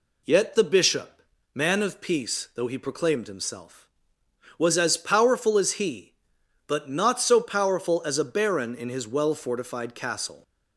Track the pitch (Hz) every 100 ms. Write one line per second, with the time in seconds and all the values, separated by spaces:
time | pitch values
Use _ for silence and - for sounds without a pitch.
0 | _ _ - 170 220 - 180 185 160 139
1 | - _ _ _ _ 127 160 196 208 -
2 | - 160 113 - - - 120 127 139 -
3 | 165 139 104 95 - 98 82 - _ _
4 | _ _ _ _ - - 170 165 170 -
5 | - 208 240 240 220 208 180 - 196 110
6 | - _ _ _ _ _ - 147 143 143
7 | 220 240 - 240 240 202 196 185 175 170
8 | 165 139 139 202 214 165 117 120 120 131
9 | 110 131 151 151 131 120 120 123 120 -
10 | 127 107 - 80 _ _ _